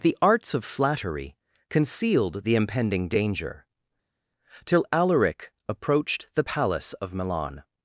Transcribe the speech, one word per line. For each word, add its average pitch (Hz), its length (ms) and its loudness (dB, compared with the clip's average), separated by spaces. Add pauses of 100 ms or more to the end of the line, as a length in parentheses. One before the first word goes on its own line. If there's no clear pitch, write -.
The 170 180 2
arts 214 360 2
of 120 100 -4
flattery 90 680 -4 (340)
concealed 135 760 2
the 113 120 2
impending 104 520 0
danger, 101 600 -2 (1000)
till 170 260 4
Alaric 156 600 2 (160)
approached - 680 -2
the 151 100 0
palace 104 540 -2
of 92 180 -8
Milan. 82 500 -4 (220)